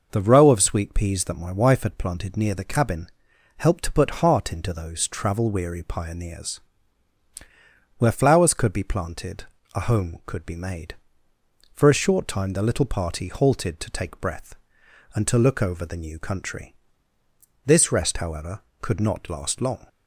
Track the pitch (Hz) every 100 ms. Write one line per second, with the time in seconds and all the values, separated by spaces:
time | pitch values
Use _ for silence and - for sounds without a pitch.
0 | _ 110 98 131 151 113 - 107 101 -
1 | 101 95 - 85 87 95 127 127 - -
2 | 92 87 95 104 107 98 95 147 123 82
3 | 85 _ _ _ _ - 156 175 - -
4 | 139 - 170 131 - 82 90 85 82 82
5 | - - 104 101 113 98 87 87 - -
6 | 82 85 87 80 - - _ _ _ _
7 | _ _ _ - - _ _ _ _ _
8 | 117 - 135 165 170 - 117 101 - 101
9 | 85 85 92 90 - _ _ 98 90 113
10 | 87 82 - 92 - 85 92 87 - -
11 | _ _ _ _ _ _ _ - 147 135
12 | - 185 - - 95 95 110 - 143 -
13 | 85 - 90 - 139 120 92 76 - -
14 | 92 - 95 - - - _ _ _ -
15 | _ - 107 123 127 - 98 85 85 85
16 | 78 80 - 95 - - - _ _ _
17 | _ _ _ _ _ _ - 165 - 110
18 | 82 - 85 78 80 98 _ _ - 101
19 | 104 90 - 78 71 - 127 110 - _